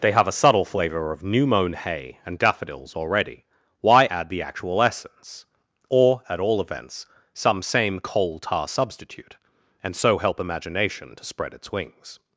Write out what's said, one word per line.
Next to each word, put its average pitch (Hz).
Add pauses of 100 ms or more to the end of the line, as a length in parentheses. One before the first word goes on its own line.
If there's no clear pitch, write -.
They 107
have 104
a 95
subtle 110
flavor 82
of 78
new 110
mown 98
hay 73
and 87
daffodils 71
already; 82 (360)
why 123
add 85
the 87
actual 90
essence, - (460)
or 127
at 87
all 101
events 64 (280)
some 98
same 104
coal 87
tar 78
substitute, - (460)
and 92
so 110
help 98
imagination 87
to -
spread -
its -
wings? - (160)